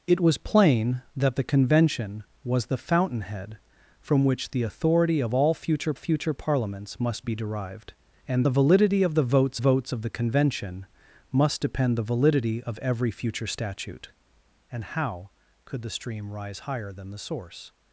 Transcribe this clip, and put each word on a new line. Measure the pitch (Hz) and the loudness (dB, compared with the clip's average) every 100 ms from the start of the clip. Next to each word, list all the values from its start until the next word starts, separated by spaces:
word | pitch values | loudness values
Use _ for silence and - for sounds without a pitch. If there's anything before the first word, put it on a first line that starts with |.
| - | 2
It | 175 | 4
was | 170 151 | 4 2
plain | - 214 185 120 113 127 - | 2 6 6 6 2 -2 -6
that | - 135 | -2 0
the | 123 | 0
Convention | 127 139 127 156 160 - 104 104 - _ | 2 4 6 6 4 2 -6 -8 -14 _
was | 123 123 | -2 -2
the | - 131 | -2 -6
fountainhead | - 170 185 120 101 101 101 107 _ _ _ _ | 0 0 0 -4 -6 -8 -10 -14 _ _ _ _
from | - 139 | 0 2
which | 139 127 - | 2 0 -4
the | 127 | -4
authority | 113 - 160 170 170 160 | -4 -2 0 2 2 0
of | 117 | 0
all | 127 147 | 2 2
future | 160 - 151 - | 0 -2 -2 -2
future | 143 - 156 - | -6 -2 -2 -2
Parliaments | 143 - 143 104 98 101 - | -4 -2 0 -2 -6 -10 -4
must | 120 117 120 | -4 -2 -6
be | |
derived, | 110 107 107 95 98 - _ _ _ - | -6 -4 -6 -8 -12 -18 _ _ _ -2
and | 127 | 0
the | 131 | 2
validity | 131 139 190 208 196 | 4 6 6 6 4
of | 180 | 2
the | 156 | 2
votes | 127 139 135 - | 4 4 2 2
votes | 135 131 - | 2 2 0
of | 120 | -6
the | 113 | -6
Convention | - 120 135 147 - 95 92 98 _ _ _ _ | -2 0 2 2 0 -8 -10 -14 _ _ _ _
must | 131 143 - | 2 2 0
depend | 139 - 127 117 | -4 0 0 0
the | |
validity | 107 120 143 147 113 110 | 0 2 4 4 -2 -4
of | 120 107 | -6 -6
every | 131 117 120 | -4 -2 -2
future | - 120 - 110 | -2 -6 -4 -8
statute. | - 107 98 - 67 - _ _ _ _ _ _ | -6 -6 -6 -12 -12 -16 _ _ _ _ _ _
And | 120 | -10
how | 101 165 139 90 98 _ _ _ | -8 -6 -6 -6 -14 _ _ _
could | - 131 | -10 -8
the | 110 | -8
stream | - 123 110 101 | -8 -8 -8 -8
rise | 104 101 98 | -8 -8 -10
higher | - 131 101 | -8 -6 -6
than | 95 95 | -10 -12
the | 104 | -12
source? | - 143 85 - - _ _ | -8 -8 -8 -16 -20 _ _